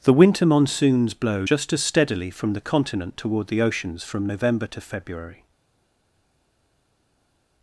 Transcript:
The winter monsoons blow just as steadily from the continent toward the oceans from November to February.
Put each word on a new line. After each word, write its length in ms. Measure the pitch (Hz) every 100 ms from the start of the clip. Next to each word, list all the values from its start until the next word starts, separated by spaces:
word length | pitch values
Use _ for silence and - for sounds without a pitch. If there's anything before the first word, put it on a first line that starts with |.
The 100 | -
winter 340 | 131 190 202 175
monsoons 640 | 147 139 - 139 127 117
blow 320 | - 117 101
just 320 | 95 147 -
as 100 | 151
steadily 460 | - 165 151 95 90
from 240 | - 110
the 80 | 101
continent 560 | - 151 135 104 90 -
toward 300 | 110 110 101
the 160 | 110
oceans 400 | 113 - 95 85
from 240 | - 107
November 420 | 101 101 120 117 107
to 140 | -
February. 640 | - 98 90 85 85 87 _ _ _ _ _ _ _ _ _ _ _ _ _ _ _ _ _ _ _ _ _ _